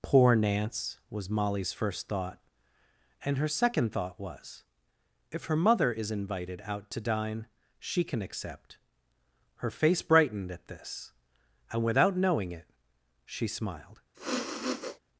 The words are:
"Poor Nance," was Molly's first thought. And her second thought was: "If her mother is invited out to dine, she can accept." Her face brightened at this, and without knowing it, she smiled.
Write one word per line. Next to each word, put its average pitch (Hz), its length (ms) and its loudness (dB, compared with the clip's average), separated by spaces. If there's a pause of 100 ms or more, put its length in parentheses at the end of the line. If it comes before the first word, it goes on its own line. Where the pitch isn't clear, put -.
"Poor 123 340 8
Nance," 104 640 0 (100)
was 101 200 -6
Molly's 104 440 0
first - 340 -4
thought. 92 320 -4 (840)
And 143 140 -2
her 147 100 0
second 151 460 2
thought 92 260 -4
was: - 440 -10 (680)
"If 131 140 -6
her 156 100 2
mother 180 340 4
is 107 200 -4
invited 92 500 -4
out 104 300 -6
to - 100 -6
dine, 110 460 -2 (320)
she - 260 -2
can 117 180 -2
accept." - 560 -10 (760)
Her 117 140 -2
face 170 300 2
brightened 107 520 4
at - 160 -12
this, - 420 -12 (600)
and 117 100 0
without 139 340 4
knowing 135 360 2
it, 82 180 -14 (540)
she - 240 -4
smiled. 92 520 -8 (1200)